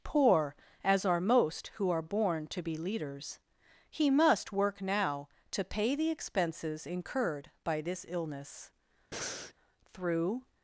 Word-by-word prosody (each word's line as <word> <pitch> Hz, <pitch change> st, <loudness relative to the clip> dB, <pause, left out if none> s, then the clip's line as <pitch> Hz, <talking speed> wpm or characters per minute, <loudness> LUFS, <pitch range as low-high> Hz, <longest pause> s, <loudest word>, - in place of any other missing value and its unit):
Poor, 160 Hz, -, +5 dB, 0.3 s
as 195 Hz, 0 st, +4 dB
are 175 Hz, -3 st, +3 dB
most 195 Hz, -4 st, +3 dB
who 195 Hz, -4 st, 0 dB
are 165 Hz, -2 st, +1 dB
born 165 Hz, -3 st, 0 dB
to 180 Hz, -, -5 dB
be 160 Hz, -2 st, -4 dB
leaders, 155 Hz, -6 st, -5 dB, 0.5 s
he 300 Hz, -3 st, +3 dB
must 300 Hz, -4 st, +5 dB
work 200 Hz, 0 st, +1 dB
now 190 Hz, -8 st, 0 dB, 0.2 s
to 195 Hz, -, -1 dB
pay 215 Hz, +7 st, 0 dB
the 315 Hz, +2 st, +1 dB
expenses 165 Hz, -, -2 dB
incurred 175 Hz, -, -3 dB
by 155 Hz, -2 st, 0 dB
this 180 Hz, +3 st, -5 dB
illness. 155 Hz, -5 st, -7 dB, 1.2 s
Through 180 Hz, +6 st, -1 dB
180 Hz, 130 wpm, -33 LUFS, 160-210 Hz, 1.2 s, Poor